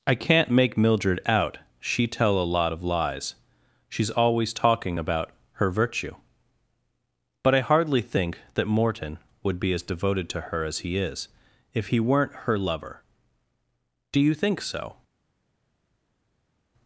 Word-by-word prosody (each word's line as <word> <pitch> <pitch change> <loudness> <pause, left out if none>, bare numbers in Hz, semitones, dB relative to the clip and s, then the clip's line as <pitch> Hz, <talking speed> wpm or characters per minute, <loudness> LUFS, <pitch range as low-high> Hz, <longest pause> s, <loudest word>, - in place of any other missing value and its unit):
I 135 - +5
can't 165 +6 +4
make 125 -2 +4
Mildred 110 -4 +3
out, - - +1 0.2
she 120 -1 0
tell 110 -4 +2
a - - +1
lot 85 -1 +1
of 80 +2 -8
lies. 85 -2 -2 0.6
She's 110 -1 -1
always 115 -1 +2
talking 115 -7 +1
about 80 0 -2 0.2
her 95 - +1
virtue. 110 +6 -1 1.3
But 130 - +5
I 135 - +6
hardly 150 -2 +3
think 85 -4 -2 0.2
that - - 0
Morton 110 -8 -1 0.2
would 95 -3 -2
be 95 0 0
as 90 -1 -2
devoted 95 0 -2
to - - -5
her 80 -1 -4
as 80 0 -3
he 90 +1 -4
is 95 -4 -4 0.4
if 105 -3 -3
he 120 - +1
weren't 135 +4 +2
her 110 -4 -1
lover. 85 -5 -5 1.1
Do 140 - +2
you 150 +2 +4
think 200 +3 -1
so?' - - -7
110 Hz, 145 wpm, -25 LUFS, 90-120 Hz, 1.3 s, I